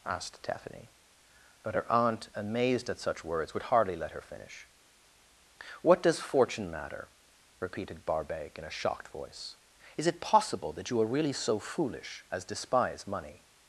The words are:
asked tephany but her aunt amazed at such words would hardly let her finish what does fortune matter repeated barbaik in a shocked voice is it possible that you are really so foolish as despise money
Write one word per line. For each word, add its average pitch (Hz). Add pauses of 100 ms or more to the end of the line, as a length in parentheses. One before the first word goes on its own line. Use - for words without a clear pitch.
asked -
tephany - (720)
but 107
her -
aunt 117
amazed 117
at 92
such -
words 80
would 101
hardly 101
let 78
her 73
finish - (1120)
what 180
does 165
fortune 113
matter 73 (500)
repeated 90
barbaik 80
in 80
a 76
shocked -
voice - (400)
is 151
it 170
possible 95
that 90
you 113
are 110
really 139
so 117
foolish -
as 92
despise -
money 92 (240)